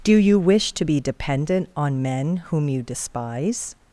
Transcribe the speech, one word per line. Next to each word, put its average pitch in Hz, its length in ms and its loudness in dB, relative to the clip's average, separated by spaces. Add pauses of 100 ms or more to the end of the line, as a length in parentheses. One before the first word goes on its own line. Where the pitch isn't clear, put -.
Do 214 120 6
you 202 240 6
wish 190 340 2
to - 120 -2
be 151 180 2
dependent 147 760 -2
on 143 260 -2
men 135 500 -2
whom 147 180 0
you 131 140 -2
despise? 120 920 -6 (180)